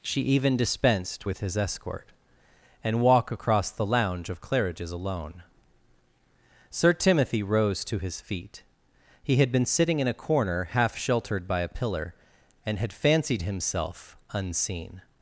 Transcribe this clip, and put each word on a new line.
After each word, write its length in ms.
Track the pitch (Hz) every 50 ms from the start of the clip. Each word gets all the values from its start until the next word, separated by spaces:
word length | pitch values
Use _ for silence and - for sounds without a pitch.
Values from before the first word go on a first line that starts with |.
She 200 | - - - 139
even 360 | 123 127 135 139 131 139 131
dispensed 720 | 120 120 - - - - 127 110 95 90 - - - -
with 140 | 101 95 -
his 180 | 104 95 87
escort, 500 | 104 101 92 - - - - 85 - - - _ _ _ _ _ _ _ _ _ _ _ _ _ _ -
and 180 | 110 110 117
walk 300 | 120 127 127 123 - -
across 400 | 117 - - 120 110 104 92 -
the 140 | - - 107
lounge 440 | 98 117 120 110 95 90 90 82 -
of 120 | 90 -
Claridge's 500 | - - 143 131 107 90 82 - 87 82
alone. 500 | 87 87 92 98 95 87 78 78 78 90 85 _ _ _ _ _ _ _ _ _ _ _ _ _ _ _ _ _ _ _ _ _ _ _ _ _
Sir 240 | - - - 170 170
Timothy 480 | - - - 185 156 127 - - 110
rose 420 | 101 98 107 110 107 104 95 - -
to 120 | - 117
his 240 | 92 82 92 - -
feet. 420 | - - 104 87 - - - - _ _ _ _ _ _ _ _ _ _ - _ _
He 140 | - 135
had 140 | 123 139 123
been 140 | 120 127 123
sitting 340 | - - - 165 165 165 147
in 80 | 135
a 60 | 127 120
corner, 560 | - - - 156 143 110 92 87 90 90 85
half 260 | - 123 120 113 -
sheltered 500 | - - - 123 117 - - 107 95 87
by 140 | 95 92 90
a 60 | 87
pillar, 460 | 85 - - 131 113 92 80 78 85 - _ _ _ _ _ _ _ _ _ _
and 140 | 110 107 90
had 140 | 113 104 -
fancied 480 | - - 147 156 160 151 - 131 101
himself 760 | 85 98 98 92 - - - 90 78 82 - - - - - - _ _ -
unseen. 680 | 101 95 90 80 - - - 95 85 80 - - 92 - _ _ _